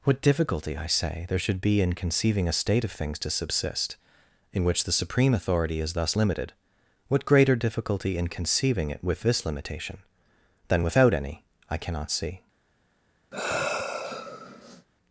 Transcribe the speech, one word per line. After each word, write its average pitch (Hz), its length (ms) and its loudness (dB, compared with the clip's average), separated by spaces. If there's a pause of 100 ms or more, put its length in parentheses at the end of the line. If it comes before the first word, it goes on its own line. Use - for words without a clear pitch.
What 135 180 2
difficulty, 98 540 2
I 80 120 -6
say, 82 420 -2
there 95 80 0
should 92 240 -2
be 104 180 4
in 87 140 4
conceiving 95 540 0
a 82 60 0
state 113 300 0
of - 80 -4
things 76 280 -6
to - 100 -6
subsist, - 680 -4 (540)
in 95 120 0
which 87 220 2
the 92 60 -4
supreme 127 440 2
authority 82 440 0
is 78 140 -4
thus 82 240 -2
limited, 101 380 0 (560)
what 135 160 0
greater 135 300 8
difficulty 104 640 -2
in 87 100 0
conceiving 87 640 0
it - 120 -8
with 85 200 0
this 117 220 2
limitation, 78 520 -6 (720)
than 85 160 4
without 117 300 6
any, 69 320 -6 (220)
I 78 100 -4
cannot 76 340 -6
see. 82 300 -6 (2750)